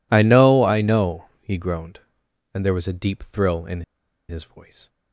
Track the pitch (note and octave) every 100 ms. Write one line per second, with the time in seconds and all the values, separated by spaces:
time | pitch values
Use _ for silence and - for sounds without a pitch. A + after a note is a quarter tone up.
0 | _ A2 G#2+ B2 C3+ C3+ G#2+ G#2+ G#2+ A2
1 | F#2 D#2+ - _ - F#2 F2+ E2 E2 F2+
2 | _ _ _ _ _ G2 G2 F2+ E2+ F2+
3 | G2+ F#2+ - - F#2+ E2+ E2+ F2 E2+ _
4 | _ _ - E2+ - - F2 - - _
5 | _